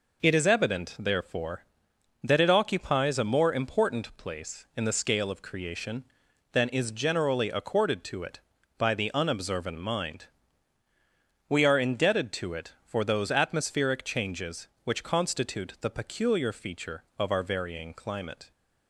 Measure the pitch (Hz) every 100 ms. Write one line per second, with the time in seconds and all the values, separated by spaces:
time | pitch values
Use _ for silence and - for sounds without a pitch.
0 | _ _ 165 156 156 214 135 92 - -
1 | 101 95 - 87 80 90 _ _ _ _
2 | _ _ - 147 170 185 214 185 - 139
3 | 139 127 107 135 165 127 131 - 165 117
4 | 107 - 95 80 78 - - - 110 107
5 | - 107 101 92 - 95 87 85 - 120
6 | - _ _ _ _ 123 120 131 117 110
7 | 147 170 147 127 107 104 - 196 214 101
8 | - 98 85 - _ _ _ _ 113 107
9 | 107 143 160 110 90 92 87 80 98 113
10 | 82 80 - _ _ _ _ _ _ _
11 | _ _ _ _ _ 147 147 139 127 120
12 | 170 220 123 - 92 82 - _ _ 117
13 | 104 107 101 127 160 160 - 147 135 131
14 | - 127 98 87 87 85 - _ - 113
15 | - 170 175 - 123 110 90 - 113 -
16 | - - 233 208 120 - 98 87 - 80
17 | _ - 101 95 90 95 87 82 80 -
18 | - 101 87 - - _ _ _